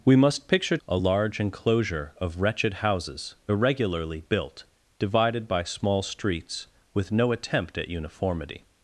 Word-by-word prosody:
We 130 0 +9
must 140 +1 +5
picture 185 -2 +3
a 90 - 0
large 95 +4 +2
enclosure 100 -7 0
of 90 0 -5
wretched 110 0 +2
houses, 90 -10 -2
irregularly 100 - +1
built, - - -2 0.3
divided 115 +2 +2
by 85 - +1
small 100 +2 0
streets 95 -3 -4 0.3
with 100 -2 -2
no 120 +3 +3
attempt 115 0 -2
at - - -3
uniformity. 85 -1 -5
100 Hz, 135 wpm, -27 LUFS, 90-115 Hz, 0.3 s, We